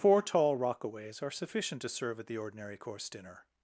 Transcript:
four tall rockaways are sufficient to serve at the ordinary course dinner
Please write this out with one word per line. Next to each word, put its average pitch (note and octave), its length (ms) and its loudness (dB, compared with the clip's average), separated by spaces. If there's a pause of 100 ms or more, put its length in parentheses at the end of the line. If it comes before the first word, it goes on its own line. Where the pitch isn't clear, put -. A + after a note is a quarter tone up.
four G3+ 220 8
tall D3 340 4
rockaways A2 640 -4
are C#3+ 80 -4
sufficient E3+ 540 -6
to B2+ 40 -6
serve A#2 320 -4
at A2+ 60 -12
the A#2 100 -8
ordinary G#2 400 -8
course G#2+ 320 -10
dinner F#2 380 -14 (200)